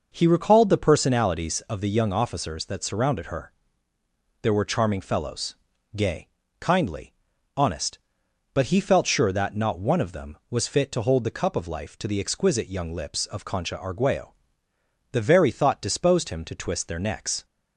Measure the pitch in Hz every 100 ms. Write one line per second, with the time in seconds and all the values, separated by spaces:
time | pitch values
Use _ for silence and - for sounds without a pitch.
0 | _ - 170 165 - 220 214 175 - 151
1 | 139 120 107 82 82 - - 104 101 107
2 | 110 95 120 87 - 80 - 95 - 98
3 | 135 139 - 80 - _ _ _ _ _
4 | _ _ _ _ 117 104 98 - 110 98
5 | - 101 71 - - - _ _ _ 101
6 | 101 78 - _ _ _ - 185 98 76
7 | - _ _ _ _ - 135 76 - -
8 | _ _ _ _ _ - 123 190 - 180
9 | 123 - 107 95 98 107 110 85 104 180
10 | 90 87 71 78 _ 120 - 143 139 127
11 | 110 131 113 - 190 127 87 76 73 -
12 | - 101 92 - 190 120 87 95 85 85
13 | 73 - - 101 - 95 85 87 92 92
14 | 135 80 - _ _ _ _ _ _ _
15 | _ 123 107 180 143 - 143 - 104 -
16 | 175 180 - 82 82 95 - 87 - 85
17 | 104 85 - - _ _ _